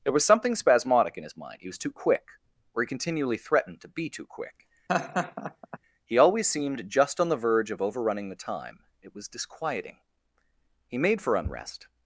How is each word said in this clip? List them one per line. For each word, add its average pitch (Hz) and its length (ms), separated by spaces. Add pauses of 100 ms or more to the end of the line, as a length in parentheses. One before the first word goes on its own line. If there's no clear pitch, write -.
There 135 100
was 147 120
something 233 300
spasmodic 120 600
in 78 60
his 78 140
mind. 73 240
He 90 60
was 90 100
too - 140
quick, - 380 (440)
or 117 80
he 120 60
continually 135 500
threatened 90 440
to - 60
be 165 220
too - 160
quick. - 420 (1400)
He 113 140
always 190 300
seemed 139 420
just 135 300
on 170 100
the 156 80
verge 113 320
of 95 120
overrunning 104 480
the 92 60
time. 69 440 (240)
It 151 100
was 101 140
disquieting. 117 720 (880)
He 120 100
made 196 240
for 117 140
unrest. 71 520 (180)